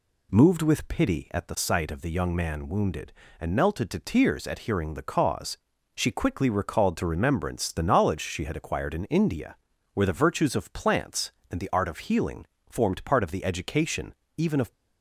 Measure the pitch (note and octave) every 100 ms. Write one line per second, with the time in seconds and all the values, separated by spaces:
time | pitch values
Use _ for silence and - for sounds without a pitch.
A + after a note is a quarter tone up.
0 | _ _ _ F#2+ E3 E3+ D#3 D3+ - -
1 | D3 D#2 - F2 - E2 - F#2 D2+ C#2+
2 | E2+ E2 F2+ F2 E2 D2+ C#2 G2 G2+ F2
3 | - - - - E2 G2+ F#3+ - F#2+ F#2
4 | - A#3+ C4 C#2 - D#2 - F#2+ D#2 D2
5 | - - B2+ A#1+ - - _ _ _ -
6 | B2 - C4+ - C3+ G2+ - - G2 E2
7 | F2 E2 B2+ A#2+ C#2+ B1 - - E2 D#3
8 | G3 D#2 - - D2 D2+ - C#2+ C#2+ D#2+
9 | G2 E3+ G#3 E2 A1+ - _ _ _ -
10 | G2 E2+ D#3+ - D3 A2 - - A3 F3
11 | - - - _ _ F2 F#2+ F2+ F2+ D#2+
12 | - A3+ F#2 A#1 - _ _ - G#2+ F#2
13 | - C3 F#2 F#2+ F#2+ F2 - D3+ D#3+ -
14 | G#1 - _ - E3 D3 A#2 _ _ _